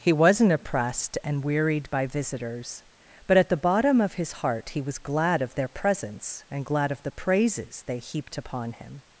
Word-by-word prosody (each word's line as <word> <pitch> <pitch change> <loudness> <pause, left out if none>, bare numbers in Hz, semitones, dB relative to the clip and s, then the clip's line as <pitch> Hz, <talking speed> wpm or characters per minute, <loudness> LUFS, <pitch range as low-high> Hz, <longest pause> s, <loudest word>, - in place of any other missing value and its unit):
He 175 - +6
wasn't 180 +7 +7
oppressed 125 -5 -1
and 145 -3 -3
wearied 150 0 +1
by 135 -2 0
visitors, 125 -4 -6 0.4
but 190 - +7
at 185 - +6
the 180 - +3
bottom 220 - +4
of 200 -4 -1
his 170 -4 -4
heart 115 -3 -3
he 150 - -4
was 140 -2 -6
glad 155 +4 +1
of 125 - -6
their 135 -2 -2
presence 130 - -3
and 140 -1 -6
glad 145 -1 0
of 140 - -7
the 140 - -5
praises 200 +7 0
they 125 -2 -5
heaped 150 +5 -8
upon 125 -4 -7
him. 140 +3 -17
145 Hz, 190 wpm, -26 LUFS, 130-175 Hz, 0.4 s, wasn't